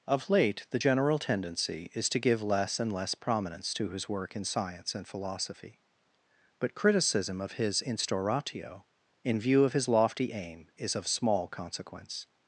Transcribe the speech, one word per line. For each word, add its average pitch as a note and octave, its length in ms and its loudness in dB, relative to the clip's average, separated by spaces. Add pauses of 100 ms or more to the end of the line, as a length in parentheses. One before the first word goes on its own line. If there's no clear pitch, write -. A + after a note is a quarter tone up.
Of C#3 240 0
late C#3+ 400 4
the B2+ 80 0
general C#3 420 4
tendency F2+ 720 -2
is A2 180 -2
to B2+ 100 2
give A#2 200 4
less G2 380 0
and A2+ 120 0
less F#2+ 240 -2
prominence F#2+ 580 -2
to G#2 160 -2
his F#2 180 -6
work G2 280 -6
in G2+ 100 -4
science F2+ 500 -4
and G2 100 -6
philosophy; G2 760 -8 (800)
but B2 120 -2
criticism G#2 680 2
of - 180 -6
his G#2 240 0
Instauratio, G2+ 1000 -2 (400)
in A2+ 160 2
view C3+ 240 6
of B2+ 80 2
his B2+ 160 0
lofty A2+ 420 4
aim, F2 460 -10
is - 180 -4
of G2+ 140 -4
small G2+ 400 0
consequence. - 800 -12 (200)